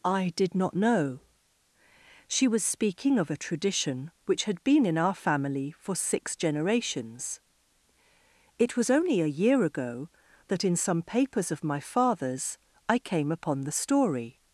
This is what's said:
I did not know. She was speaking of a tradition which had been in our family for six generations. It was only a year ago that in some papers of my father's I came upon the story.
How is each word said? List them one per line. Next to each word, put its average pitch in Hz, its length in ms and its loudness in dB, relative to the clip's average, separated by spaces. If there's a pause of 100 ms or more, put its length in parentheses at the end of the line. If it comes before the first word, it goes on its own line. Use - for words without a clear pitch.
I 185 320 0
did 190 200 0
not 185 200 0
know. 175 440 2 (1080)
She - 200 2
was 220 160 2
speaking 240 560 0
of 165 100 0
a 151 80 -2
tradition 151 760 -4 (140)
which 185 200 0
had 202 180 -4
been 277 220 6
in 160 120 2
our 180 160 2
family 139 580 -2
for - 240 -8
six - 400 -2
generations. 151 1040 -2 (1160)
It 240 200 0
was 240 120 0
only 277 320 2
a 156 60 0
year 208 360 2
ago 131 460 -4 (380)
that 185 160 -2
in 180 120 2
some 170 260 0
papers 233 500 -2
of 151 120 -6
my 147 160 -2
father's 139 800 -2 (300)
I 233 100 2
came 156 340 0
upon 147 300 -2
the 143 100 -6
story. 160 680 0 (140)